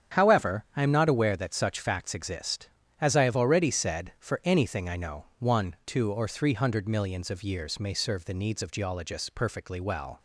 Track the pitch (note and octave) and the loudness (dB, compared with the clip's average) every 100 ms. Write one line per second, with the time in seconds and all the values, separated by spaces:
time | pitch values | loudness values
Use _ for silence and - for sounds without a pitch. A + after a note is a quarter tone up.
0 | _ - G3+ G3+ F#2 G2+ - - C#3+ D3 | _ 6 8 8 4 -4 -4 0 2 4
1 | D#3+ B2 A2 F#2+ F#2 - G#2 - - F2+ | 4 4 4 2 -4 -2 -2 -2 -4 -4
2 | - F2+ - F2 - - - _ _ _ | -6 -10 -8 -8 -6 -8 -10 _ _ _
3 | D3+ C#3+ B2+ B2 B2 E3+ D#3+ - - E2 | 2 4 4 4 4 4 2 0 -2 -4
4 | F2+ _ - C#3+ F3 F3+ A2+ G#2 F2 F2 | -10 _ -6 -4 2 2 2 -2 -4 -6
5 | E2+ D2 - _ A#2+ A#2 F#2 - - C#3 | -6 -8 -14 _ 2 2 0 -8 -4 -2
6 | A2 G#2 A2 - D3+ A2+ C3 G#2+ G2 G#2+ | 0 -2 -4 0 0 2 0 0 -2 -2
7 | G2 F#2 F2 F#2+ G2+ F#2 D2+ - G2+ F#2 | -2 -4 -6 -6 -4 -6 -6 -6 -4 -4
8 | - F#2+ - F#2 G#2+ G#2 G2 - F#2+ F2+ | -2 -4 -4 -4 -2 -4 -6 -4 -4 -4
9 | E2 D#2 - - A2+ - - F2+ F#2 E2+ | -6 -8 -8 -2 -4 -4 -8 -6 -4 -4
10 | C2+ - | -8 -12